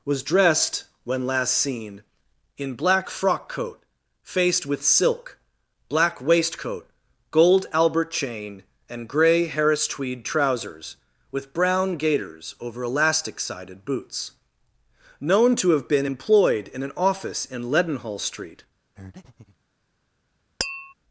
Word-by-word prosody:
Was 140 -2 -2
dressed, 170 +1 +3 0.2
when 130 +1 -3
last 130 -1 +1
seen, 110 -8 -2 0.6
in 140 -2 -6
black 185 +8 +2
frock 190 -1 -1
coat - - -8 0.4
faced 180 -2 +1
with 140 0 -4
silk, 485 - +3 0.5
black 165 -1 +1
waistcoat, 165 +3 0 0.4
gold 180 +4 +5
Albert 165 0 +2
chain, 105 -10 -6 0.3
and 120 -1 -10
gray 165 +3 +4
Harris 155 0 +1
tweed 125 -3 -6
trousers, 125 - -2 0.4
with 135 0 -7
brown 185 +1 +1
gaiters 145 - -3
over 120 +1 -8
elastic 155 +5 +1
sided 95 +1 -8
boots. 135 +1 -6 0.9
Known 215 - +4
to 185 - +2
have 145 -7 +1
been 140 -2 +2
employed 135 - +2
in 130 - -7
an 140 - -6
office 195 +1 -1
in 120 -1 -8
Leadenhall 140 - -1
Street. - - -7
150 Hz, 115 wpm, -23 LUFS, 125-175 Hz, 0.9 s, gold